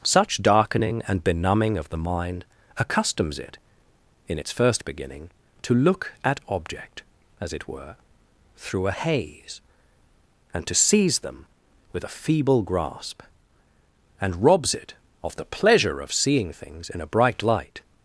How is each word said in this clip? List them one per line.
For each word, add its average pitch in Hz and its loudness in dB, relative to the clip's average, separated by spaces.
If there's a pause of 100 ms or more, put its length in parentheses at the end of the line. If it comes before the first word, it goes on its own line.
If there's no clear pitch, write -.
Such - 2
darkening 110 4
and 95 0
benumbing 95 2
of 76 -8
the 80 -6
mind 87 -4 (320)
accustoms 92 -2
it, 65 -14 (680)
in 80 -4
its - -8
first 123 2
beginning, 71 -12 (320)
to - 0
look 156 2 (100)
at 139 0
object, - -8 (380)
as 82 -6
it 76 -8
were, 69 -12 (600)
through 95 -2
a 98 0
haze, - -4 (920)
and 87 -4
to 87 -6
seize 196 4
them 65 -12 (460)
with 90 -6
a - -12
feeble 135 2
grasp, 87 -4 (1000)
and 95 -2
robs 156 6
it - -12 (300)
of 82 -6
the 80 -8
pleasure 135 2
of 69 -10
seeing 123 0
things 78 -16
in 87 -8
a 78 -8
bright 117 2
light. 104 0 (240)